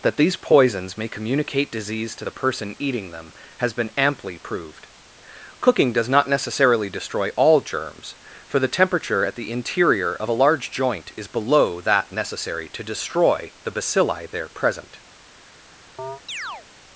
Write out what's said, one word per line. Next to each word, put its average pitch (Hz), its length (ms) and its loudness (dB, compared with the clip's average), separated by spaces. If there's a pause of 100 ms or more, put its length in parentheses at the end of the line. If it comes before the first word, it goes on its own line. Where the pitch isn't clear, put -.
That - 160 2
these 175 180 4
poisons 110 600 4
may 110 100 -4
communicate 135 640 -2
disease 110 440 -6
to 107 100 -12
the 95 80 -6
person 117 480 -4
eating 120 320 -4
them 82 220 -14 (260)
has 120 140 -2
been 110 240 -4
amply 135 420 -2
proved. 85 480 -10 (760)
Cooking 156 320 4
does 117 160 0
not 135 200 4
necessarily 123 600 2
destroy 98 420 -4
all 147 280 6
germs, - 560 -8 (320)
for 139 140 0
the 131 80 2
temperature 143 560 0
at 101 100 -4
the 120 160 -8
interior 120 640 0
of 107 160 -4
a 117 40 0
large 139 380 4
joint 123 460 -2
is 104 100 -8
below 110 540 2
that 101 320 0
necessary 95 580 -6
to - 120 -10
destroy 107 720 0 (100)
the 107 80 -6
bacilli 92 580 0
there 82 200 -6
present. - 520 -4 (2000)